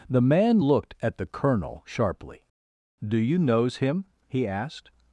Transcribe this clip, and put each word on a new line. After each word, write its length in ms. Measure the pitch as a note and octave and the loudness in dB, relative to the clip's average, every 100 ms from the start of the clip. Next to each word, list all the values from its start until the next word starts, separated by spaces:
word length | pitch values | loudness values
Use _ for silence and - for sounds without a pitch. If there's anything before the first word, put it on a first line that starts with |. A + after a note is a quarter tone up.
| - | 0
The 120 | B2+ | 2
man 380 | B2+ D#3+ A#3 A3+ | 4 4 4 4
looked 380 | C#3 C3 - - | 4 2 0 -6
at 160 | A#2 - | -6 -6
the 80 | |
Colonel 580 | - - C#3+ A#2 E2 A#2 | -10 -2 0 0 -4 -12
sharply. 580 | - - G#2 - - - _ _ _ _ _ _ | -12 -2 -2 -2 -14 -20 _ _ _ _ _ _
"Do 120 | G#2+ A2+ | -4 -2
you 200 | A2+ F3+ | 0 2
knows 400 | D3 A2+ B2 - | 2 2 0 0
him?" 280 | C3+ F3 - _ _ | -2 -2 -8 _ _
he 200 | B2+ A2+ | -4 -4
asked. 440 | G2 C3 - _ _ _ | -4 -8 -12 _ _ _